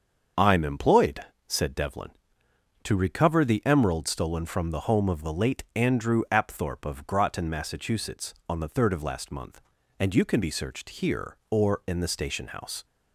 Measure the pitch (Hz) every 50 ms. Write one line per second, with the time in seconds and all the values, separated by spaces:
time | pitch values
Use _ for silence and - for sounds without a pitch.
0 | _ _ _ _ _ _ _ - 98 104 95 87 78 73 71 71 - 135 190 240
1 | 196 - - - - - _ _ _ _ - - - 71 67 - 73 71 - -
2 | 50 50 _ _ _ _ _ _ _ _ _ _ _ _ _ _ _ - 113 90
3 | 95 92 _ - 151 165 156 165 151 120 110 104 _ 127 147 147 120 95 82 80
4 | - - - - 85 80 85 82 82 - - 95 85 82 80 76 - - 113 107
5 | 101 95 90 73 76 80 78 85 110 131 131 - - _ _ 110 120 127 131 120
6 | 104 117 117 113 110 _ - 110 - - - - 85 76 - - - 78 69 65
7 | 73 - 98 98 101 - - - 87 80 80 76 76 - - 80 - - 113 104
8 | - - - _ - - - - _ - 85 82 80 78 - 135 120 104 92 78
9 | 76 71 65 - - - - 69 62 - - - _ _ _ _ _ _ _ _
10 | 98 98 87 123 208 - - 131 90 78 - - - 65 - - - - - -
11 | 190 160 85 53 50 - - _ _ _ 113 107 104 101 101 - _ - 87 87
12 | 87 82 - - 76 69 - - 64 - - - - - - - - _ _ _
13 | _ _